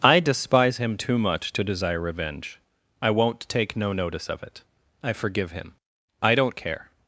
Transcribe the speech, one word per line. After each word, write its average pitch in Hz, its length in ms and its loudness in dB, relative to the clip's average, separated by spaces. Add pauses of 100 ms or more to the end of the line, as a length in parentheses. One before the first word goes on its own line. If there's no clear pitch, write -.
I 147 160 8
despise 127 580 2
him 113 200 -2
too 120 220 -2
much 95 340 -2
to 101 100 -2
desire 92 360 -2
revenge. 80 600 -6 (440)
I 113 80 2
won't 113 380 0
take 110 260 -2
no 104 180 -2
notice 87 360 -4
of 78 140 -6
it. - 200 -18 (400)
I 120 100 -2
forgive 98 380 -2
him. - 240 -12 (480)
I 113 120 6
don't 131 200 2
care." - 360 -8 (160)